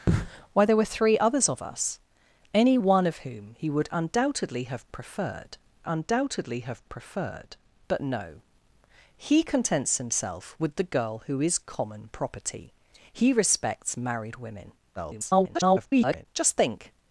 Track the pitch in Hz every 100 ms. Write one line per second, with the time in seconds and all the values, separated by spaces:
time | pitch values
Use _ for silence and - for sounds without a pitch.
0 | - - - - - - 208 220 214 -
1 | 220 220 220 269 - 127 - - - -
2 | _ _ _ _ _ 202 247 254 190 190
3 | 180 - 135 113 101 117 160 147 151 170
4 | 165 240 277 - 190 123 127 131 - -
5 | - - 165 - - - _ _ 160 160
6 | 160 233 277 - - 123 120 117 _ 123
7 | - 208 131 - - - _ _ _ -
8 | 143 117 87 73 _ _ _ _ _ _
9 | _ _ - 302 - 269 233 160 120 -
10 | 120 - 101 87 - - 156 - 185 139
11 | 113 110 - 135 160 - - - 110 107
12 | 107 - 139 - - 104 - _ _ _
13 | - - 247 233 185 - 113 - - -
14 | 123 117 110 127 113 101 107 _ _ 95
15 | 80 - - 190 185 - 185 190 - 269
16 | 196 - - - 330 - 233 202 - _
17 | _